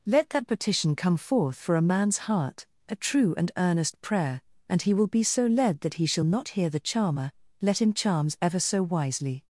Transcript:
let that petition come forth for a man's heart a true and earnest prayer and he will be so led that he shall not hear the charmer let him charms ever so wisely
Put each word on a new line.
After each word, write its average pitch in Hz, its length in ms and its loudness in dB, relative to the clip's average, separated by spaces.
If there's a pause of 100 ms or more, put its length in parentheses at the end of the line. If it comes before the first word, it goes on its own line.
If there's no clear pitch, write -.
let 277 240 2
that 269 160 -2
petition 180 480 0
come 175 200 2
forth 156 420 0
for - 180 0
a 165 60 4
man's 196 380 2
heart 180 460 -4 (240)
a 220 60 -6
true 226 420 2
and 170 180 0
earnest 170 460 0
prayer 143 400 -2 (260)
and 175 140 0
he 202 140 2
will 208 100 2
be 226 160 0
so 247 240 0
led 226 360 2
that 156 140 -4
he 165 120 0
shall 156 180 0
not 202 260 0
hear 175 200 -2
the 147 100 -2
charmer 147 540 -2 (260)
let 196 220 0
him 220 100 4
charms 156 480 0
ever 175 200 0
so 190 220 0
wisely 139 600 -2 (160)